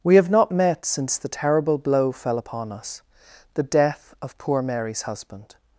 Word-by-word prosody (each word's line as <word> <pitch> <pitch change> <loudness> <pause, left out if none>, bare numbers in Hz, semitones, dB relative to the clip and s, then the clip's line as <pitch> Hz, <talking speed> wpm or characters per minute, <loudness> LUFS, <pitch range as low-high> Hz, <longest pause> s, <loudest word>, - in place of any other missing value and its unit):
"We 180 +2 +7
have 195 -1 +7
not 220 -1 +5
met 180 -3 +1
since 135 -2 -1
the - - -8
terrible 150 +1 +1
blow 135 -1 +1
fell 120 -2 -4
upon 115 -2 -8
us 105 +3 -11 0.5
the 150 - 0
death 145 +1 +1
of 135 -2 -12
poor 140 -3 -1
Mary's 115 -3 -4
husband." 105 -1 -12
135 Hz, 175 wpm, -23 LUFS, 115-155 Hz, 0.5 s, We